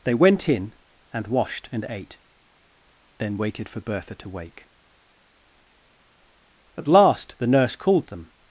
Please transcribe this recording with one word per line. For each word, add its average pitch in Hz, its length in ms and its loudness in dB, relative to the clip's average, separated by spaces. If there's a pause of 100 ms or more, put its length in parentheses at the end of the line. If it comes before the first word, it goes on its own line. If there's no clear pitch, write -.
They 123 100 0
went 185 360 4
in 110 240 -2 (400)
and 107 140 -6
washed 117 440 -4
and 110 180 -6
ate, 101 280 -12 (1000)
then 104 200 -6
waited 107 320 -6
for 110 120 -10
Bertha 101 340 -8
to - 140 -16
wake. 87 380 -14 (2000)
At - 100 -8
last 175 500 4
the 123 100 -2
nurse 127 280 2
called 190 320 0
them. 85 240 -16 (180)